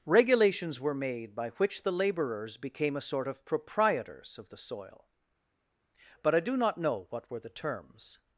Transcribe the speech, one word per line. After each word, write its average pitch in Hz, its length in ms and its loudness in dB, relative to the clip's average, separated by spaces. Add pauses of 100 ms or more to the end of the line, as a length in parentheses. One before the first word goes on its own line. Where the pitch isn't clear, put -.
Regulations 196 720 6
were 143 160 -2
made 120 400 -6
by 117 140 -4
which - 340 0
the 196 80 0
laborers 156 640 -2
became 143 400 -4
a 139 40 -4
sort 135 260 -4
of 135 180 -10
proprietors 151 920 -2
of 107 100 -18
the 101 80 -16
soil; - 500 -12 (1120)
but 151 140 4
I 170 60 6
do 247 160 -4
not 233 200 0
know 131 340 0
what 117 200 -8
were 120 80 -8
the 113 100 -12
terms. - 680 -8 (200)